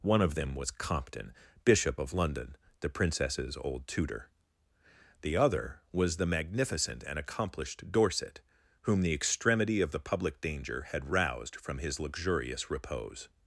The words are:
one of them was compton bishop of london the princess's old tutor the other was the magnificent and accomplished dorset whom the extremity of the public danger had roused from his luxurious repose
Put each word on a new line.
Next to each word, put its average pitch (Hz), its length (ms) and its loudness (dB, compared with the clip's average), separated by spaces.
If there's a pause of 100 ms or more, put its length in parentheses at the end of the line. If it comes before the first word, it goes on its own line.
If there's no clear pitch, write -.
one 107 200 6
of 80 140 4
them 67 200 -2
was 67 160 -6
compton - 640 -4 (300)
bishop 87 380 6
of 69 140 -4
london 69 420 0 (240)
the 73 100 -2
princess's 71 680 0
old 65 300 -6
tutor - 420 -4 (920)
the 78 140 0
other 95 460 2 (100)
was 87 240 2
the 90 100 2
magnificent 82 800 -2
and 73 140 -6
accomplished - 720 -6
dorset - 500 2 (420)
whom 101 200 4
the 85 100 4
extremity 110 680 2
of 82 120 2
the - 80 -2
public 92 400 -2
danger 67 420 -6 (100)
had 69 180 -6
roused 67 460 0
from - 220 -8
his 76 200 -4
luxurious 76 720 -2
repose 58 580 -6 (180)